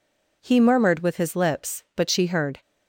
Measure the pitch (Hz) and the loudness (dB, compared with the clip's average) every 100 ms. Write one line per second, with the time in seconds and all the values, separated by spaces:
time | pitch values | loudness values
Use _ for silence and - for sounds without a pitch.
0 | _ _ _ _ - 247 233 254 208 165 | _ _ _ _ 0 4 4 4 2 0
1 | 175 170 165 180 175 143 - - _ - | -2 -4 -6 -2 -2 -2 -8 -14 _ -6
2 | 170 - 180 175 143 135 _ _ | -2 0 0 -2 -4 -8 _ _